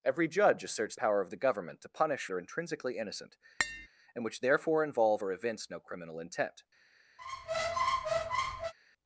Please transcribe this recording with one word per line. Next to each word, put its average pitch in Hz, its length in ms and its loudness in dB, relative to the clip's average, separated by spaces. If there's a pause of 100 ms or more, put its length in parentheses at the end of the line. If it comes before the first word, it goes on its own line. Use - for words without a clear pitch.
Every 156 240 2
judge 160 360 6
asserts 101 320 -2
power 104 260 4
of 90 100 -2
the 104 60 -10
government 92 440 -2
to - 80 -16
punish 156 420 0
are 92 80 -2
intrinsically 135 580 -6
innocent, - 420 -8 (760)
and 120 100 -4
which - 160 -4
therefore 156 420 4
involve 110 400 4
or 95 100 -2
evince 107 380 -4
no 85 100 -8
criminal 82 400 -10
intent. 85 460 -6 (2500)